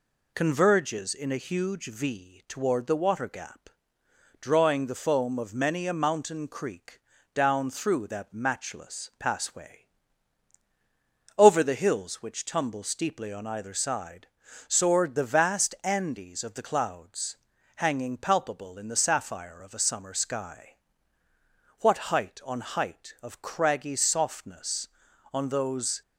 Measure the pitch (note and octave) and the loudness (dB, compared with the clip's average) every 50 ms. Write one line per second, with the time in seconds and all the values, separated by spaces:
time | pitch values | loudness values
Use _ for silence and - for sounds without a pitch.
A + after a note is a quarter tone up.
0 | _ _ _ _ _ _ _ - E3 D#3+ C#3+ B2+ F3+ G#3 G#3 F#3+ D3 - - - | _ _ _ _ _ _ _ 0 0 0 4 6 6 6 6 4 2 -2 -6 -6
1 | G2 G2 - - D3 C#3 C3+ C3 - - F3+ F3+ F3+ F#3+ G3 F3+ - C3+ A2 G#2+ | -6 -6 -6 -4 -4 -4 -4 -4 -4 -4 -2 -2 -2 -2 -4 -8 -10 -12 -6 -4
2 | C#3 C#3+ A#2 F#2+ F2+ F#2 F#2 F2+ _ - - C3+ C3 C3 B2 B2 A#2+ B2+ D#3 D3+ | -4 -4 -4 -6 -14 -20 -20 -20 _ -16 -8 -2 0 2 2 2 2 0 0 2
3 | F3 F#3+ F#3+ - B2+ G2+ - F#2+ E2 D2 - _ _ - _ _ _ _ _ _ | 2 0 0 0 -4 -8 -8 -12 -12 -14 -16 _ _ -20 _ _ _ _ _ _
4 | _ _ _ _ _ _ _ _ - B2 D3+ D#3+ E3 D#3 C#3+ C#3 C#3 B2 B2+ - | _ _ _ _ _ _ _ _ -2 2 4 6 6 4 4 2 -2 -4 -6 -4
5 | - D#3+ D3+ C3+ B2 B2 B2+ B2 A#2 G2+ G2+ B2+ C3+ D3+ E3 F3+ F3 F3+ F3 D#3+ | 0 2 2 2 2 0 -4 -6 -6 -6 -2 0 0 0 0 -2 -2 -2 -2 0
6 | D3+ D3+ E3 D#3+ C#3 - E3 D#3 D3+ C#3 - - D#3 B2+ F#2 E2+ _ - - _ | 0 0 0 -2 -4 -8 -8 -8 -10 -10 -8 -8 -8 -8 -8 -10 _ -20 -20 _
7 | _ _ _ _ _ _ _ C#3 C#3 C#3 C#3 C#3 C3+ C3 - - - G#3 F#3+ C3 | _ _ _ _ _ _ _ 2 4 4 4 2 0 -4 -6 -2 0 2 2 2
8 | G#2 G2+ A2 G2+ G2 _ - A2 B2 C3+ B2 - - - - D#2 - - - - | 0 -4 -6 -8 -8 _ -10 -2 0 0 0 0 -6 -14 -14 -14 -16 -14 -12 -12
9 | - - _ _ - B2+ G#2+ - - - _ - D#2 - - _ _ _ _ _ | -12 -14 _ _ -2 -2 0 0 -4 -8 _ -14 -18 -18 -20 _ _ _ _ _
10 | _ _ _ _ _ _ _ _ _ _ _ _ _ _ _ _ _ _ _ _ | _ _ _ _ _ _ _ _ _ _ _ _ _ _ _ _ _ _ _ _
11 | _ _ _ _ _ - _ - G#3 G#3 E3 E3 D3+ C3+ C3 A#2 F3+ G3+ D3 G2+ | _ _ _ _ _ -10 _ 12 12 12 12 10 2 2 0 2 2 2 2 0
12 | F#2 F2 - - - A2 - - - - - E3 C#3+ A#2+ G#2+ G#2 G2 - - - | -2 -10 -12 -10 -10 -10 -10 -8 -10 -4 -2 -2 -2 -2 -6 -6 -6 -6 -4 -4
13 | E3 D#3 - - A2 G#2 G2+ G2+ G#2+ A2 A2 A2 F#2+ G2 F#2+ - - C3+ B2+ G#2+ | -4 -6 -4 -6 -8 -8 -8 -8 -6 -6 -6 -6 -8 -6 -4 -4 -2 -2 -2 -4
14 | F2+ E2+ F2 F2+ - _ _ _ _ - - - - _ - G3+ F3+ F3 F3 F3+ | -6 -10 -16 -20 -20 _ _ _ _ -20 -20 -20 -6 _ 0 2 4 4 4 4
15 | F3+ D3 A#2+ D3 C3+ A2+ A#2+ D#3 E3 F3+ G3+ F#3+ - - - - - F#3 G3 G3 | 2 2 0 -2 -2 4 4 4 4 4 2 0 -2 -2 -2 -6 -2 -2 -2 0
16 | F#3+ E3 B2 G#2 F#2 F2+ F2+ - - A2+ G#2 - A#2 - D3+ C#3+ B2 G2+ F2+ F2 | -2 -4 -6 -8 -10 -12 -10 -10 -10 -8 -10 -12 -8 -2 0 0 0 0 -4 -12
17 | D#2+ - _ - - - - _ _ _ _ _ _ _ _ - E3+ D#3+ C#3+ C3+ | -18 -16 _ -8 -8 -8 -10 _ _ _ _ _ _ _ _ 0 0 0 2 0
18 | B2+ B2+ B2 - - - G3 F3+ - - G#2 - G2 F#2 F#2 G2 G#2 A2 A#2 - | -2 -4 -6 -6 2 2 2 2 2 -4 -12 -12 -12 -14 -12 -12 -10 -2 0 0
19 | - - D#3+ C#3+ - - A2+ F2+ F2 F2 E2 E2+ F#2 G2+ - G#2 - - B2 G2+ | 2 4 2 0 0 -4 -10 -10 -10 -14 -16 -18 -18 -14 -4 -2 0 0 -2 -4
20 | F#2+ F#2+ F#2 - - - B2 A2+ G2 E2+ D#2+ - - - _ _ _ _ _ _ | -12 -8 -4 -4 -4 -2 -4 -6 -6 -8 -14 -16 -20 -20 _ _ _ _ _ _
21 | _ _ _ _ _ _ _ _ _ _ _ _ _ _ _ _ - A3 G3 - | _ _ _ _ _ _ _ _ _ _ _ _ _ _ _ _ 4 4 4 4
22 | - - F3 D3 G#2+ F#2 _ - - C3 B2+ B2 A2 - - F3 C#3+ F#2 D#2+ _ | 0 0 0 0 0 -2 _ -16 -8 -8 -6 -6 -6 -4 -2 -2 -2 -2 -4 _
23 | _ - - _ - B2 - _ - - - - E3 D3+ D3 C3+ C#3+ D3 C#3 B2 | _ -20 -18 _ -16 -16 -16 _ -14 -12 -2 2 2 4 2 2 -2 -6 -2 0
24 | - - - D#3+ D#3 C#3+ - - _ G2+ F2+ D#2+ - - - - - _ _ _ | 2 2 4 2 0 0 -2 -14 _ -16 -16 -10 -8 -6 -6 -6 -8 _ _ _
25 | _ _ _ _ _ - - C#3 C#3 C3 C3+ C#3 C3+ C3 C3 C3 A#2 - - - | _ _ _ _ _ -6 -4 -2 -2 0 0 0 0 0 -2 -2 -2 -4 -4 -6
26 | _ _ _ | _ _ _